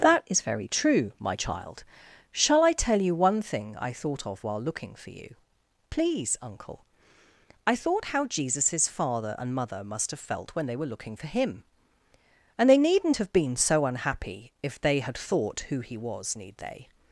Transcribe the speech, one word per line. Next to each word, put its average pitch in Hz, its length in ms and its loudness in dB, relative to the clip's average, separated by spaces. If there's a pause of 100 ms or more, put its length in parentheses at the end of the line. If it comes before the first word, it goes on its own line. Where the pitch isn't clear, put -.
"That 320 240 6
is - 160 0
very - 260 -2
true, 190 520 2
my 98 160 -2
child! - 480 -8 (480)
Shall 302 320 4
I 330 100 6
tell 233 260 2
you 185 140 2
one 190 300 4
thing 107 340 -6
I 123 160 -6
thought 143 320 -6
of 98 180 -8
while 107 160 -4
looking 113 360 -8
for - 160 -16
you?" - 240 -16 (560)
"Please, 302 500 0
uncle." - 460 -14 (800)
"I 226 80 4
thought 349 300 -2
how 285 200 -2
Jesus' 143 600 0
father 117 500 -2
and 127 160 -4
mother 123 300 -4
must 104 260 -6
have 147 100 -10
felt - 360 -8
when 160 100 -2
they 120 100 -4
were 143 140 -4
looking 110 260 -10
for 160 120 -12
him." 196 380 -4 (920)
"And 240 120 6
they 269 80 10
needn't 330 400 4
have - 180 -4
been 135 220 4
so 151 320 2
unhappy 120 760 -6
if - 180 -6
they 143 200 2
had 127 180 -6
thought - 440 -2
who 139 180 -4
he 117 180 -8
was 107 380 -6
need 98 220 -14
they?" - 320 -12 (220)